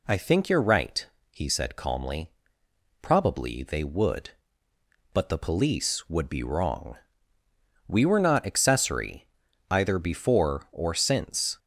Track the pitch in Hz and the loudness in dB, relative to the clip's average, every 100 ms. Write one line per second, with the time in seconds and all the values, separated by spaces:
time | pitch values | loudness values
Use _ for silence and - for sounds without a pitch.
0 | - 95 - 175 190 180 107 101 60 - | -2 -2 2 2 4 2 4 2 2 -8
1 | - _ _ - 71 - 60 - - 64 | -10 _ _ -8 -4 -2 -4 -6 -6 -4
2 | 65 73 82 _ _ _ _ _ _ _ | -4 -6 -8 _ _ _ _ _ _ _
3 | - 175 170 69 62 58 65 76 73 82 | 2 2 2 -2 -6 -6 -4 -4 -2 0
4 | 104 50 - _ _ _ _ _ _ _ | 0 -2 -10 _ _ _ _ _ _ _
5 | _ 101 - 80 - 85 147 131 - - | _ -2 -2 -4 -2 0 0 0 -4 -6
6 | - 82 69 71 60 76 87 60 - - | -4 -4 -2 -6 -4 -2 -2 -4 -10 -18
7 | _ _ _ _ _ _ _ _ - 101 | _ _ _ _ _ _ _ _ -2 2
8 | 151 208 180 139 98 - - 135 - 64 | 4 4 4 2 0 0 2 2 2 -2
9 | 52 - _ _ _ _ _ 95 98 95 | -6 -12 _ _ _ _ _ 0 2 0
10 | 87 80 - 117 78 69 - - 85 82 | -2 -2 2 4 2 0 -8 -4 -4 -2
11 | - 131 - - - - | 0 -2 -2 -6 -6 -6